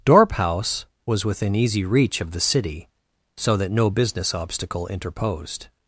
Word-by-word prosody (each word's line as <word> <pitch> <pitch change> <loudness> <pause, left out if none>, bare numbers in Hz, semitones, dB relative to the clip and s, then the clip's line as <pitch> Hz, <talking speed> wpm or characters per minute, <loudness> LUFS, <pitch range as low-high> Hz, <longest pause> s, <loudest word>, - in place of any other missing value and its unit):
Dorp 215 0 +9
House 85 -3 -2 0.2
was 110 -3 -1
within 100 -1 -2
easy 105 -3 +1
reach 125 +5 +2
of 80 - -6
the 85 - -7
city, 85 -2 0 0.5
so 110 - +2
that 100 -2 -2
no 110 0 +2
business 105 -4 0
obstacle 90 0 -5
interposed. 95 -2 -6
100 Hz, 155 wpm, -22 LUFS, 90-110 Hz, 0.5 s, Dorp